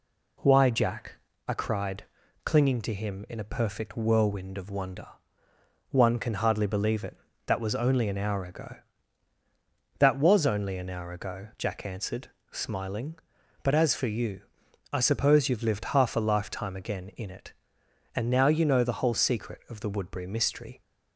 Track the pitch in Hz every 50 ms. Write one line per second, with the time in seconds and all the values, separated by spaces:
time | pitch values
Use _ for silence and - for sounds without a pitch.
0 | _ _ _ _ _ _ _ _ - 139 135 135 135 127 117 - 117 92 98 107
1 | - - - _ _ _ _ _ _ - 117 - - - 113 101 101 98 98 101
2 | - _ _ _ _ _ _ _ _ - - 151 143 139 127 117 107 - 107 95
3 | 107 104 95 98 101 - - 113 104 107 - - 117 104 - - 110 - - 117
4 | 110 113 113 110 110 104 101 98 95 95 95 95 92 98 98 98 95 95 92 -
5 | - - - _ _ _ _ _ _ _ _ _ _ _ _ _ _ _ - 135
6 | 120 117 117 113 - 117 - 92 113 113 107 107 104 98 107 101 101 107 110 104
7 | 104 - - _ _ _ _ _ _ - 117 - 113 107 107 110 120 127 131 127
8 | 117 104 98 98 101 104 104 98 90 90 - - - - 131 - _ _ _ _
9 | _ _ _ _ _ _ _ _ _ _ _ _ _ _ _ _ _ _ _ _
10 | 143 135 120 139 139 170 208 196 143 131 104 104 101 98 95 92 92 92 92 90
11 | 87 87 90 87 - 95 92 95 101 107 - - - 104 - - - 98 92 95
12 | - - 123 123 - - _ _ _ _ - - - - 107 95 95 95 98 107
13 | 127 156 160 - _ _ _ _ _ _ _ _ _ 139 131 156 165 151 - -
14 | - 113 104 113 120 110 95 - - _ _ _ _ _ _ _ _ _ - 131
15 | 120 - 135 - 135 143 151 151 131 - 127 107 113 110 104 101 - - - 139
16 | 131 - - 117 110 107 104 104 104 - - - 110 98 92 95 90 - 104 92
17 | 90 98 - - 110 92 90 - _ - _ _ _ _ _ _ _ _ _ _
18 | _ _ _ 127 113 120 123 127 135 143 156 151 165 147 139 127 123 123 110 -
19 | - 120 117 - - - 120 110 - - - - _ - 110 104 - 104 98 104
20 | 92 - - 92 90 92 101 117 - - - - - - 127 - _ _ _ _
21 | _ _ _